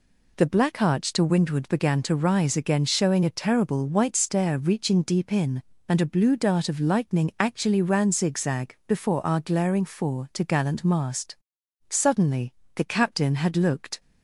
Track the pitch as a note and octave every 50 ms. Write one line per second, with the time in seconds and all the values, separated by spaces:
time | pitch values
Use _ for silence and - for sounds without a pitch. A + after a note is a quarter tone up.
0 | _ _ _ _ _ _ _ - E3+ D3+ - G3 B3 D4+ - - A3+ F3 C#3 C3
1 | - - - - E3+ D#3 F3 F3+ F3 D#3 D3+ C#3+ C3+ _ - D3 - D3+ C#3+ C#3
2 | C3+ - E3 D3 D3+ F3+ F#3+ G3 E3 C#3+ - D#3 D3 - D3+ D3 D3 - - -
3 | G#3 F#3 F#3+ F#3 F3+ E3 - - - G3+ A#3 A#3+ G#3 - C#3 C3+ C3+ C#3 D#3+ G3
4 | A#3+ C4 - - - - - G3 F#3+ F3 D3+ C3+ C#3 E3 G#3 G#3+ - - G3 F3+
5 | E3 - F3+ F3+ F3 - G#3 G3+ E3 C3+ C3 B2+ - - - - _ - F3 E3+
6 | F3 D3+ - F3+ G#3 B3 C#4 A#3+ - G#3 F#3 F3 E3 - D3+ D3 D3 D3+ F#3 A#3
7 | A#3+ _ - E3+ D#3+ D#3+ _ - G3 A#3+ - - - A3 G3+ G3 F3+ F3 F#3+ G3
8 | G#3 G3+ F3 - F#3 D#3+ C#3 - - D3 C3+ B2+ B2+ - - _ _ - G#3+ -
9 | - A3 F3 D3 - E3 D#3+ D#3+ D#3 - E3+ E3+ E3+ F3+ F#3 G3 F#3+ - - -
10 | F3 D3 C3 B2+ C3 - _ - F3+ - E3 D3 C3+ C#3 D#3 - - F3 F3 E3
11 | C#3 B2+ B2 - - - - _ _ _ _ _ _ _ _ _ _ _ - -
12 | - C#4+ B3+ G#3+ F3+ D3 C3 B2+ B2 B2 _ - - - _ - D#3+ _ - G3+
13 | A#3+ A3+ _ - D3+ C#3 C#3 C#3 D#3 F3+ E3 F3 F3+ F3+ C3+ - - - - -
14 | _ _ _ _